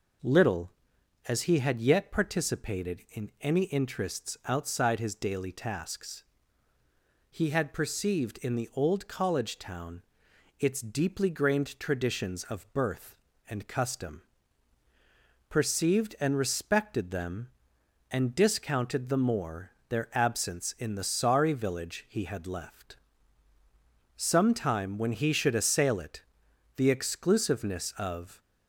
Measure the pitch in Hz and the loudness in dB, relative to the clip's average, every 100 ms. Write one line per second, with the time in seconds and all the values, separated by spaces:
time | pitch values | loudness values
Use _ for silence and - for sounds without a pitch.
0 | _ _ 123 151 156 87 90 _ _ _ | _ _ 4 8 8 4 -4 _ _ _
1 | _ _ - 120 - 165 135 117 117 180 | _ _ -4 -2 4 4 4 2 4 4
2 | - - - 180 - 110 - 92 87 87 | 2 -2 0 -2 -2 -4 -4 -4 -4 -8
3 | - - 107 _ 143 175 190 143 131 - | -10 -10 -10 _ 0 0 2 0 -2 -2
4 | 92 - - - - 131 - - 123 113 | -4 -4 -10 -10 -2 -2 -2 0 2 2
5 | 110 - 104 95 92 - 117 95 80 - | -2 -2 -4 -2 -6 -6 -6 -6 -8 -12
6 | - - _ _ _ _ _ _ _ _ | -12 -16 _ _ _ _ _ _ _ _
7 | _ _ _ - 160 160 143 - 151 - | _ _ _ -2 0 2 -2 -2 -2 -2
8 | 202 185 113 - 123 117 113 - 147 196 | 0 0 -2 -4 -4 -2 -4 0 2 2
9 | - - 185 160 - - - 90 85 90 | -4 -4 0 0 -2 -8 -10 -10 -10 -14
10 | _ _ _ _ _ _ 139 127 113 117 | _ _ _ _ _ _ -2 -2 -8 -2
11 | 185 196 196 151 143 143 139 - - 131 | -2 0 -2 2 2 4 0 -4 -2 0
12 | 123 - 98 90 - 101 - 139 120 82 | 0 0 -4 -6 -8 -10 -4 0 0 -2
13 | - - _ _ - 107 - - 123 - | -14 -20 _ _ -10 -8 -4 -2 -2 -2
14 | 85 80 _ _ _ _ _ _ _ _ | -10 -12 _ _ _ _ _ _ _ _
15 | _ _ _ _ _ 156 139 - 165 202 | _ _ _ _ _ 0 2 2 2 2
16 | 220 - 143 139 131 - - 208 208 123 | 0 -2 0 0 0 -2 2 0 2 -4
17 | 90 92 87 95 123 _ _ _ _ _ | -4 -6 -4 -8 -12 _ _ _ _ _
18 | _ 131 127 127 208 - - 139 120 135 | _ -2 0 4 2 2 -2 -2 0 -2
19 | 127 135 127 110 82 80 98 _ _ 117 | 0 2 2 2 -2 -8 -14 _ _ -4
20 | 113 127 120 113 - 87 - - 117 98 | -2 2 2 2 -6 -6 -8 -6 -6 -4
21 | 95 - 123 131 160 139 107 87 85 - | -4 0 4 4 4 0 -2 -4 -8 -10
22 | - 113 95 98 87 90 - - - - | -8 -6 -4 -6 -6 -8 -10 -20 -20 -20
23 | _ _ _ _ _ _ _ _ _ _ | _ _ _ _ _ _ _ _ _ _
24 | _ - - 170 220 226 143 110 98 104 | _ -6 2 6 6 4 0 0 -2 -2
25 | 113 107 151 147 143 113 - - 143 101 | -2 0 0 2 2 2 2 2 2 2
26 | 78 - _ _ _ _ _ - 131 131 | -6 -16 _ _ _ _ _ 2 2 2
27 | - - 170 214 - 123 104 87 - - | -2 -2 2 4 4 0 0 -4 -6 -6
28 | 98 85 87 - _ _ | -4 -4 -10 -18 _ _